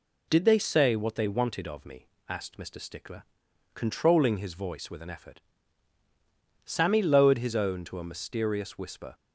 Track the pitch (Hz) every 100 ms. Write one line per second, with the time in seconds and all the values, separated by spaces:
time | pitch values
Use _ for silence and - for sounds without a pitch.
0 | _ _ _ 160 196 220 - 160 135 110
1 | 110 110 107 104 123 - 82 73 71 65
2 | _ _ - 101 - - 87 - - 80
3 | - 92 _ _ _ _ _ - 113 -
4 | 160 170 131 101 98 85 95 82 - 80
5 | 85 85 71 - _ _ _ _ _ _
6 | _ _ _ _ _ _ - - 170 220
7 | 185 143 139 131 120 107 98 92 85 90
8 | 85 82 - 117 110 104 101 - 92 -
9 | 67 - _